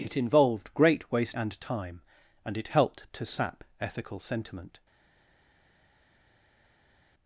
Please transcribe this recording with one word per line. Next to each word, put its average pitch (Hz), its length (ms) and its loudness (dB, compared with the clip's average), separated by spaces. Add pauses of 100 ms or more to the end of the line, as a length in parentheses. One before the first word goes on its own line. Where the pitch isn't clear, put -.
It - 140 -6
involved 123 560 4
great 156 380 4
waste 120 260 0
and 110 280 -6
time, 90 420 -8 (420)
and 110 140 -6
it - 160 -8
helped - 380 2
to - 120 -10
sap - 400 -6 (160)
ethical 110 380 -8
sentiment. - 640 -10 (2500)